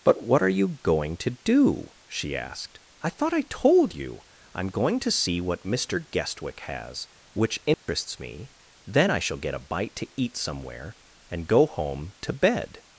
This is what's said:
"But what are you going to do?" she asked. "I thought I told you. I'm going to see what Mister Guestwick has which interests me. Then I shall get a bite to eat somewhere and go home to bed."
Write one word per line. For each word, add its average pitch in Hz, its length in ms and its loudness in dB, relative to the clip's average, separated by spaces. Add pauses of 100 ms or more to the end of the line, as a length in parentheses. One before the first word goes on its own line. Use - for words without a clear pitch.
"But - 200 4
what 123 180 4
are 190 80 4
you 190 320 2
going 78 360 2
to - 120 -2
do?" 220 600 2 (160)
she - 280 -6
asked. - 440 -10 (240)
"I 156 80 -2
thought 320 240 -2
I 311 60 2
told 294 520 4
you. 62 300 -10 (280)
I'm 95 180 -4
going 151 300 0
to 247 120 -2
see 87 280 0
what 90 240 -2
Mister 117 360 -2
Guestwick - 640 -6
has 62 460 -10 (260)
which - 340 0
interests - 520 -2
me. 64 300 -12 (380)
Then 147 240 2
I 120 100 0
shall - 180 -4
get 69 160 -4
a 69 60 -6
bite 85 360 -6
to - 200 -8
eat 123 220 -4
somewhere 67 580 -8 (340)
and 85 180 -6
go 131 180 8
home 73 560 -4
to - 100 -6
bed." - 500 0 (160)